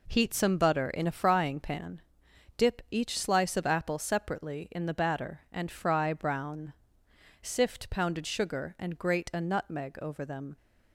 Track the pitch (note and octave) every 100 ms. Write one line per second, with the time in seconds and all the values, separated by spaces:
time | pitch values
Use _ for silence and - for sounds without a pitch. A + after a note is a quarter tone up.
0 | - A#3 A#3 - G3+ F#3 E3 D3+ C3 -
1 | E3+ - F#3+ F#3 D3+ C#3+ - D3 E3+ F3
2 | _ _ _ - - - A#3+ - - A3
3 | A#3+ - - F#3+ F#3 - E3+ D#3+ - D3+
4 | - G#3 - - D#3 C#3+ - F3 E3+ D#3+
5 | E3 D#3 - D#3 _ F3+ F3 - F3 D#3
6 | D#3 D#3 D3+ C#3 C#3+ D3+ D3+ - _ _
7 | _ _ - _ - - B3 - - -
8 | F3 E3 D#3 - F#3+ C3+ D3+ - F3+ E3
9 | F3+ F3 - E3+ E3+ F#3+ - D#3 C#3 -
10 | D3+ D3 C#3+ C3+ C#3 D3 _ _ _